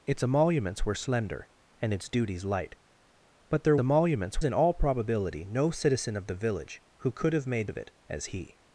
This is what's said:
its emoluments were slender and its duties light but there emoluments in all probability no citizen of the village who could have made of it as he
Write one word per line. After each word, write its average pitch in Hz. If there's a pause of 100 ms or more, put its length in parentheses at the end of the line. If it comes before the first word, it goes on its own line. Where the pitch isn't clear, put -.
its 139
emoluments 131
were 104
slender 113 (320)
and 110
its 92
duties 101
light 95 (760)
but 151
there 151
emoluments 135
in 127
all 160
probability 107
no 131
citizen 131
of 101
the 92
village 98 (140)
who 131
could 156
have 139
made 110
of -
it - (160)
as -
he 87 (160)